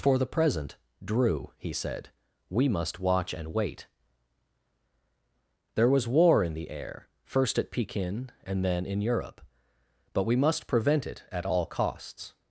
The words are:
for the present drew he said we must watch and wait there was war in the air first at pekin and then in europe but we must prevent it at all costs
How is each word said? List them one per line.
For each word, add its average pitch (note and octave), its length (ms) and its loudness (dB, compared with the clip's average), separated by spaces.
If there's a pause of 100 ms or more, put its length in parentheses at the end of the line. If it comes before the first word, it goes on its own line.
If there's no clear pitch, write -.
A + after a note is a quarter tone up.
for C3+ 160 4
the B2+ 80 2
present A2 520 0 (280)
drew G#2+ 540 0
he - 120 -6
said C2 380 -6 (400)
we B2+ 200 2
must E2+ 300 -2
watch F#2 360 0
and D#2+ 180 -8
wait G#2 320 -4 (1900)
there A2+ 120 4
was C3+ 200 2
war C#3 360 4
in E2 120 -2
the D#2+ 160 -8
air C#2 360 -10 (160)
first - 360 0
at - 100 -4
pekin G#2+ 640 -4 (120)
and F#2+ 220 -2
then F2+ 220 0
in G2 140 -2
europe G#2 400 -4 (720)
but G2 100 2
we A2+ 120 2
must C#3+ 300 2
prevent C3 400 2
it - 260 -10
at F2+ 140 -4
all F2+ 220 2
costs - 680 -6 (160)